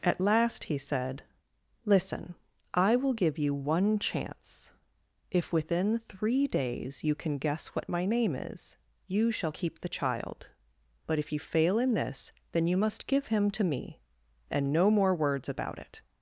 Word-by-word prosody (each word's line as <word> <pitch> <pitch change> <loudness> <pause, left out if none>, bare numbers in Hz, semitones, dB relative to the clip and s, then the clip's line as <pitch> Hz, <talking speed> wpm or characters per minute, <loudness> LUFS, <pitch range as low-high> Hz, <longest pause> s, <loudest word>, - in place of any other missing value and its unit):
At 180 0 +2
last 225 +4 +3
he 150 - -1
said, 135 -1 -2 0.6
"Listen, 190 -3 +2 0.4
I 195 +6 +5
will 265 +1 +1
give 170 -8 +1
you 145 -1 +1
one 165 +10 +2
chance. - - -4 0.6
If 180 -3 0
within 170 +7 +1
three 225 +5 0
days 130 - -3
you 150 -1 +3
can 150 -2 -3
guess 150 +2 -2
what - - -5
my 175 +1 -1
name 230 +2 +2
is - - -7 0.3
you 215 +4 +2
shall 170 -8 -1
keep 165 +2 -5
the 180 - -4
child, 125 -8 -4 0.6
but 160 -1 +1
if 150 0 -4
you 150 - -1
fail 165 +7 +2
in 250 -1 +3
this 135 -6 -3 0.2
then 165 0 +2
you 180 +1 +2
must 215 +2 0
give 275 +1 +1
him 210 -2 +2
to 210 +1 0
me, 155 -9 -2 0.5
and 140 -1 +1
no 175 +7 +5
more 195 -3 +4
words 145 -4 0
about - - -4
it." - - -15
175 Hz, 170 wpm, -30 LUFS, 150-215 Hz, 0.6 s, I